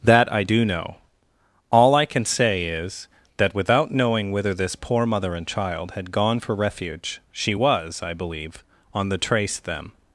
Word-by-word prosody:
"That 115 +2 +7
I 105 -3 +1
do 110 +4 +3
know; 90 -6 -4 0.7
all 120 +4 +8
I 150 +1 +6
can 130 -6 -2
say 110 -5 +2
is, 85 +3 -6 0.3
that, 100 - +2
without 100 - +2
knowing 115 -6 +1
whither 100 -1 -1
this 90 0 -3
poor 120 +4 -1
mother 100 -6 -2
and 85 -1 -8
child 90 -3 -5
had 95 -3 -9
gone 110 +4 +1
for 110 - -4
refuge, 90 -5 -5
she 110 - -1
was, 100 - +1
I 85 -2 -5
believe, 80 -2 -9 0.3
on 100 -1 -2
the 95 - -1
trace 105 +2 0
them." - - -9
100 Hz, 180 wpm, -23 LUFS, 90-115 Hz, 0.7 s, all